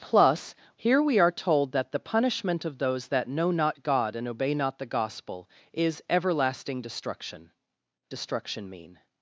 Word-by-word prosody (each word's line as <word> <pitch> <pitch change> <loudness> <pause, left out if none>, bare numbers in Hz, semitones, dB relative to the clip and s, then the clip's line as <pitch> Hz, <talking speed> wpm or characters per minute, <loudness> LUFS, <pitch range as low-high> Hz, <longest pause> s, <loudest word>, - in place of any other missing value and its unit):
"Plus - - +4 0.2
Here 250 +5 +4
we 290 -7 +4
are 175 -1 +7
told 150 -7 +1
that 130 -2 -1
the - - -2
punishment 220 -7 0
of 145 -5 -6
those 130 -2 -1
that 130 -3 +1
know 165 +7 0
not 155 -3 0
God 130 -7 +1
and 115 +1 -5
obey 135 +5 -1
not 135 -2 -2
the 135 - -7
gospel 110 -5 -5 0.3
is 165 -1 -1
"everlasting 140 -7 0
destruction." 85 -7 -8 0.6
Destruction" 100 -3 -6
mean? 90 -2 -17
140 Hz, 155 wpm, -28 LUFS, 125-170 Hz, 0.6 s, are